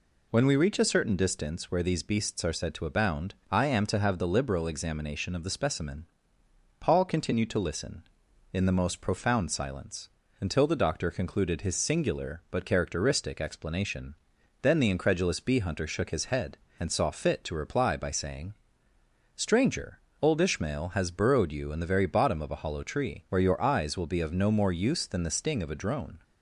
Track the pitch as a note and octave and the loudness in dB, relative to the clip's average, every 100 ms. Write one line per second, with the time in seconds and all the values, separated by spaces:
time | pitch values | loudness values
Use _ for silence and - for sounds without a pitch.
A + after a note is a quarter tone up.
0 | _ _ _ A2+ C3+ C#3 F3+ - A3 F#3 | _ _ _ 4 6 6 4 2 2 2
1 | B2 F2+ F#2 - D2+ E2+ - F2+ F2 F2 | 2 2 2 0 -6 -6 -4 -2 0 0
2 | - G#2 - - E2+ E2 E2+ - D#2+ G#2 | 0 -2 -2 -4 -4 -2 -6 -4 -4 0
3 | G#2+ D2 F#2 - _ G2 C#3+ A#2 G#2 G#2 | 0 0 -6 -10 _ 0 2 2 0 2
4 | G2+ F2+ F2+ G2+ C#3 F2+ E2 D#2 E2+ D#2 | 0 0 0 0 2 0 0 -4 -4 -4
5 | D2+ D2 - F2+ E2+ - C#3+ - D2+ D2 | -6 -6 -6 -4 -6 -4 -4 -4 -8 -10
6 | E2 _ _ _ _ _ _ _ - E3+ | -16 _ _ _ _ _ _ _ 4 4
7 | F#3 D#3 - A#2 A2+ A2+ E2+ - - F2 | 4 0 0 0 0 0 -2 -4 -10 -14
8 | - _ _ _ _ F#2 F#2 F#2 F2+ - | -18 _ _ _ _ 0 2 4 2 -2
9 | - F#2 A#2+ A#2+ E2 - C#2 C#2 A2+ - | -4 -2 0 0 0 -4 -6 -8 -12 -14
10 | - _ _ _ G2 - D3 D#3 E2+ E2+ | -16 _ _ _ -2 2 2 4 0 0
11 | F2 - F2+ G#2 F2 E2 G2 - - D#3+ | -4 -2 -2 0 0 0 -2 -2 -2 0
12 | B2 D2 C2+ D#2+ _ F#2 - F#2+ E2 E2+ | 0 -2 -6 -10 _ -6 0 2 2 0
13 | A#2 D3 - C#2 D#2 - D#2+ E2+ G2+ C2 | 2 0 -4 -6 -6 -6 -4 -2 -2 -6
14 | C2 D2 _ _ _ _ B2+ E3 A#2 F2+ | -10 -16 _ _ _ _ 2 4 4 4
15 | G#2 F#2 F2+ E2 - B2+ F#2 D#2 D#2 - | 2 2 2 0 0 0 0 -4 -6 -4
16 | F#2 E2+ - B2+ D#2 - _ _ E2 - | -4 -4 -2 -4 -4 -12 _ _ -4 0
17 | D#2+ - - - - D#2+ C#2+ A#2+ B2 C#2+ | 0 0 -2 -2 -4 -6 -2 0 0 0
18 | D2 - D2 C#2 F2 - _ _ _ _ | -4 -6 -8 -10 -12 -14 _ _ _ _
19 | _ _ _ - - A3+ C4 - - - | _ _ _ -10 2 4 4 0 -10 -16
20 | _ _ D3+ D#3 F3+ - D#2 D2 F2 G2 | _ _ 2 4 2 2 -2 -2 -2 -2
21 | F2 F2 A2 C#3 E2+ D2 C#2+ D#2 E2 F#2+ | -2 0 4 4 2 -2 -4 -4 0 2
22 | F#2 G#2+ C3 E2+ D2 D2 D#2+ D2 C#2+ C#3+ | 4 4 2 0 -4 -6 -4 -6 -6 -4
23 | B2+ C#2 _ F#2+ F#2 - B2 C3 D2+ F#2+ | -6 -8 _ 4 4 4 2 2 -2 -4
24 | D#2 F2 D#2+ F2+ G#2 G#2+ G2+ E2+ G#2+ F3 | -2 -2 0 2 2 4 2 2 0 0
25 | - F2+ E2 - D#3 C#3 D#2 D2+ F#2+ C#3+ | -4 -2 -2 -2 -2 -2 -4 -4 -4 -4
26 | D#2 E2 _ _ | -6 -14 _ _